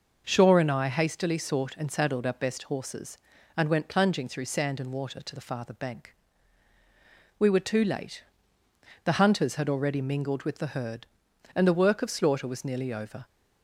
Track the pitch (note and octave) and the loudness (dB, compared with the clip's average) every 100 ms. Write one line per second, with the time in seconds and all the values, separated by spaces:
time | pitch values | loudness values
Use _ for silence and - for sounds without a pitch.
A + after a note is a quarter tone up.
0 | _ _ - - F#3+ F3+ D#3 C3+ C3+ B2+ | _ _ -2 6 8 8 6 0 -2 0
1 | D#3+ - F3+ E3 - C#3 C3+ - D3+ - | -2 -2 -4 -4 -2 -2 -2 -6 -6 0
2 | D3+ B2+ B2 B2 C3 - - C#3 - - | 0 0 -4 -4 -4 -6 -8 -8 -8 -12
3 | - - _ _ _ - D3+ D#3 - F#3+ | -14 -18 _ _ _ -4 0 0 0 2
4 | F#3+ E3 B2+ - C3 - C#3+ C3+ C3 C3 | 2 0 -6 -8 -4 -2 -2 -4 -6 -6
5 | C3+ - - C3 - B2 A#2+ A2 C3 A#2 | -8 -10 -12 -14 -10 -10 -10 -10 -10 -10
6 | - _ _ _ _ _ _ _ _ _ | -18 _ _ _ _ _ _ _ _ _
7 | _ _ _ _ G#3 F#3+ F#3 A3 G#3 C3+ | _ _ _ _ 4 4 2 0 0 -2
8 | - - _ _ _ _ _ _ - - | -8 -16 _ _ _ _ _ _ -20 -4
9 | - D#3+ G3+ G3+ C#3 - C#3+ C#3 C#3+ C#3 | -2 4 6 6 0 0 -2 0 0 -2
10 | C3 C#3+ C#3 C#3 D#3 - D3+ C#3+ A#2 A#2 | -2 -4 -2 -4 -4 -6 -6 -6 -6 -10
11 | - _ _ _ _ - F#3 F3 F#3+ G#3 | -16 _ _ _ _ 2 4 6 4 2
12 | A#3+ - D#3+ C#3 B2+ B2+ C#3 B2+ C3 A2 | -4 0 0 0 -4 -8 -6 -6 -6 -8
13 | G#2+ A#2+ B2 _ _ _ | -10 -14 -18 _ _ _